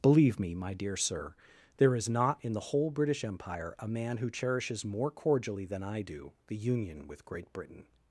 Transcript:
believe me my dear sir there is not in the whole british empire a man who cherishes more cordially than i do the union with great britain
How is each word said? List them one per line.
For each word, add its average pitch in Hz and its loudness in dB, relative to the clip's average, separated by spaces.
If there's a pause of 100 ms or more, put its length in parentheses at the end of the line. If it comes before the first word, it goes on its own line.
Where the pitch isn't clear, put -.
believe 139 8
me 87 -2
my 92 -6
dear 95 -4
sir 76 -4 (420)
there 131 8
is 113 -2
not 123 2
in 113 -4
the 107 -2
whole 147 0
british 147 0
empire 90 -8
a 113 -8
man 117 -4
who 117 -4
cherishes 123 -4
more 110 -2
cordially 110 0
than 95 -6
i 107 -4
do 73 -12 (140)
the 107 -6
union 104 -4
with 73 -14
great 87 -10
britain - -12 (240)